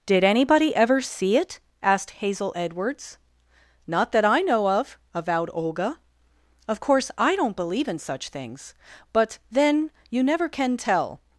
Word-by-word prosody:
"Did 190 -2 +4
anybody 275 +10 +5
ever 260 +4 +5
see 205 -3 0
it?" 350 +6 -3 0.2
asked 195 0 +2
Hazel 200 -1 -4
Edwards. 175 - -6 0.7
"Not - - 0
that 220 -3 +4
I 220 +9 +5
know 230 - +2
of," 205 +7 -1 0.2
avowed 170 0 -2
Olga. 175 - -4 0.7
"Of 220 -1 -4
course, 270 -2 +2
I 365 - +3
don't 270 - -1
believe 185 - -3
in 175 - -4
such 135 -3 -8
things, 135 -2 -13 0.4
but, 225 -1 +1
then, 295 +4 +3 0.2
you 250 +1 -1
never 325 +5 +1
can 265 -4 -1
tell. 235 - -1
220 Hz, 155 wpm, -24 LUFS, 185-275 Hz, 0.7 s, anybody